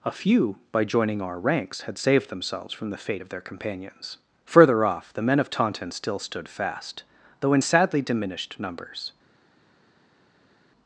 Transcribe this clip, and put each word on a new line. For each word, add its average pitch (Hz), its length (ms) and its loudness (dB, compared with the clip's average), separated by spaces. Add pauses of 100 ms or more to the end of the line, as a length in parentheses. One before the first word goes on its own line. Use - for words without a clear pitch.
A 117 80 -2
few 185 460 2 (140)
by 110 120 2
joining 107 380 0
our 90 180 -8
ranks 117 420 -2
had 101 160 -10
saved 135 320 2
themselves 92 440 -8
from 110 160 -8
the 95 80 -8
fate 98 240 -6
of 90 100 -16
their 92 120 -8
companions. - 760 -12 (280)
Further 127 400 8
off 87 260 -2
the - 100 -6
men 131 180 2
of 139 100 -2
Taunton 101 420 -2
still 101 280 -6
stood 85 280 -10
fast, - 560 -8 (380)
though 139 120 2
in 139 80 4
sadly 165 420 2
diminished 104 580 -6
numbers. 90 540 -12 (1700)